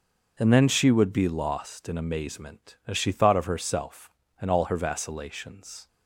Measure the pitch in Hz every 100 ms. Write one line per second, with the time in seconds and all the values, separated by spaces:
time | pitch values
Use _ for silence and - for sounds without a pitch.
0 | _ _ _ _ 113 123 135 - 135 113
1 | 98 98 90 80 76 71 - - - 82
2 | 80 80 73 - 73 71 - _ - 98
3 | 101 - 104 104 - 82 - 87 - -
4 | - _ _ _ 95 90 82 87 82 73
5 | - 78 71 - - 98 - - - _